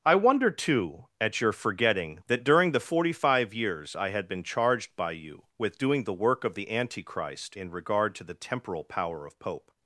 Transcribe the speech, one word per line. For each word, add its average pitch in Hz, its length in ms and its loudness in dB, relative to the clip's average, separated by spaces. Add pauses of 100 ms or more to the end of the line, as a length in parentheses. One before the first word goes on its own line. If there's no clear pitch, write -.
'I 160 120 6
wonder, 247 340 6
too, 98 560 -2 (140)
at 110 220 0
your 113 100 4
forgetting 95 720 0
that 120 180 0
during 160 280 6
the 131 80 2
forty 170 340 0
five 127 400 2
years 95 420 -4
I 95 140 -2
had 98 180 -4
been 90 160 -6
charged 120 520 0
by 85 160 -2
you 78 320 -14 (160)
with 107 180 -2
doing 135 280 0
the 101 80 -4
work 110 300 2
of 101 120 -2
the 101 160 -8
Antichrist 95 840 -6
in 95 140 -10
regard 104 460 -2
to - 80 -16
the 87 100 -12
Temporal 90 500 -6
Power 82 440 -6
of - 100 -18
Pope. - 340 -8 (140)